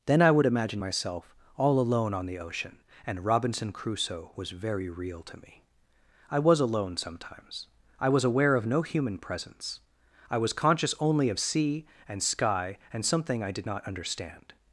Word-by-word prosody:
Then 145 Hz, +4 st, +6 dB
I 165 Hz, -1 st, +10 dB
would 150 Hz, -2 st, +6 dB
imagine 115 Hz, -4 st, +1 dB
myself 95 Hz, -3 st, -4 dB, 0.2 s
all 135 Hz, 0 st, +4 dB
alone 115 Hz, -4 st, +1 dB
on 90 Hz, -1 st, -4 dB
the 90 Hz, 0 st, -8 dB
ocean, 85 Hz, -1 st, -7 dB, 0.3 s
and 90 Hz, 0 st, -6 dB
Robinson 115 Hz, -2 st, +1 dB
Crusoe 90 Hz, -7 st, -4 dB
was 95 Hz, -2 st, -7 dB
very 95 Hz, 0 st, -5 dB
real 90 Hz, -1 st, -9 dB
to -, -, -15 dB
me. -, -, -24 dB, 0.7 s
I 145 Hz, -, +1 dB
was 165 Hz, +1 st, +6 dB
alone 105 Hz, -8 st, -1 dB
sometimes. 85 Hz, -1 st, -8 dB, 0.3 s
I 130 Hz, -, +2 dB
was 135 Hz, -1 st, +4 dB
aware 135 Hz, +3 st, +5 dB
of 115 Hz, -3 st, +1 dB
no 150 Hz, +8 st, +2 dB
human 140 Hz, -, -2 dB
presence; -, -, -8 dB, 0.5 s
I 120 Hz, -, -1 dB
was 115 Hz, -1 st, +1 dB
conscious 155 Hz, -1 st, +3 dB
only 150 Hz, -4 st, +3 dB
of 100 Hz, -, -3 dB
sea 155 Hz, 0 st, 0 dB, 0.2 s
and 100 Hz, -3 st, -7 dB
sky 95 Hz, +2 st, +1 dB, 0.2 s
and 110 Hz, -2 st, -5 dB
something 130 Hz, -5 st, +1 dB
I 95 Hz, -, -4 dB
did 100 Hz, -, -7 dB
not 100 Hz, -1 st, -6 dB
understand. 95 Hz, -4 st, -7 dB
115 Hz, 175 wpm, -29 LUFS, 95-140 Hz, 0.7 s, I